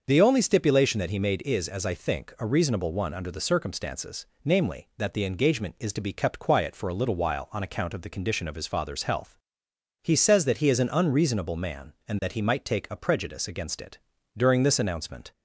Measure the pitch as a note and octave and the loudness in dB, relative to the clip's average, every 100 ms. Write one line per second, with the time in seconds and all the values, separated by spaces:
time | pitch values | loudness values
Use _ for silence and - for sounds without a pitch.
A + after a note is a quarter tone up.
0 | - C#3+ A3 C4+ - F#3+ D3+ C3+ C#3 A2 | 4 6 6 6 4 4 6 4 4 0
1 | F2+ G2 G2+ G2 D3 A2 D2+ G2 F#2+ E2+ | -2 -2 0 -2 -2 -2 -2 -4 -4 -4
2 | - E2 - - A2 C#3+ D#3 G#2+ E2+ F2+ | -4 -4 -6 -8 0 2 2 0 0 -2
3 | F2+ F2 F2+ - - F3+ - - C#2+ C2 | -4 -4 -8 -6 0 0 0 -6 -8 -8
4 | - - - _ - F#3+ B2 C2+ - - | -12 -14 -16 _ 0 2 2 -4 -16 -6
5 | G#2 A2 F#2+ F2+ C#3+ B2+ F#2 - G#2+ G#2 | -4 -2 -4 0 0 0 -6 -6 -6 -4
6 | G2 - C3+ - - C3+ D2+ - F#2+ F#2 | -6 -2 -4 -2 2 2 2 -4 -6 -2
7 | B2 F2 E2+ C#2+ - G#2+ F#2+ - F2 F#2 | -2 0 0 -2 -6 -8 -6 -4 -4 -6
8 | - - F#2 G#2+ E2 D#2 - F2 D2 C#2+ | -8 -6 -4 -4 -6 -8 -4 -4 -4 -6
9 | - G2 - _ _ _ _ _ _ _ | -4 -4 -6 _ _ _ _ _ _ _
10 | - D#3+ - G3+ C3+ A2+ D3 B2 B2 D3+ | 0 2 6 4 4 4 4 4 2 2
11 | F3+ C3 E3 A2 F2 E2+ F2+ C#2 C#2 _ | 2 2 2 0 -2 -4 -4 -6 -14 _
12 | - G#2 F#2 A2+ G#2+ C3+ - G#2+ - G#2+ | -6 -4 -2 -2 0 -2 0 -4 -4 -6
13 | - C#3+ E2+ C#2 - F2 D#2+ - - - | -2 0 -2 -8 -8 -6 -8 -8 -12 -18
14 | _ _ _ G#2+ B2+ B2+ C3+ - G#2 E2 | _ _ _ 2 4 6 4 2 0 -2
15 | - - - _ | -8 -14 -16 _